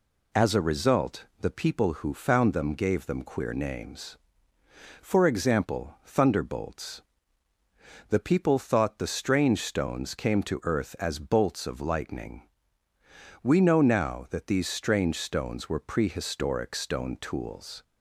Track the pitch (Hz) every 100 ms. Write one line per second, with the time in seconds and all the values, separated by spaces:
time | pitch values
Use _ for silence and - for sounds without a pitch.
0 | _ _ _ 107 110 104 80 73 113 123
1 | 67 - - _ 90 - 165 - 98 78
2 | 76 69 - 123 113 85 76 73 95 90
3 | - 65 65 - 60 64 71 62 55 -
4 | - - _ _ _ _ _ - - -
5 | - 190 175 104 127 110 - 65 62 -
6 | - - 135 101 64 60 53 - - -
7 | _ _ _ _ _ _ _ _ - -
8 | _ 107 - 180 - 135 - 117 107 _
9 | 87 - - 135 143 104 - - 67 62
10 | 67 - 113 104 - - 87 78 - -
11 | 87 76 76 110 98 - - 65 73 80
12 | 62 62 55 58 _ _ _ _ _ _
13 | _ - - - 117 170 180 160 135 110
14 | 71 62 65 87 - 98 85 - - 104
15 | 87 - - 82 62 60 - 78 - -
16 | 101 - - - 69 62 62 - - 69
17 | 64 60 - 71 57 - - - _ _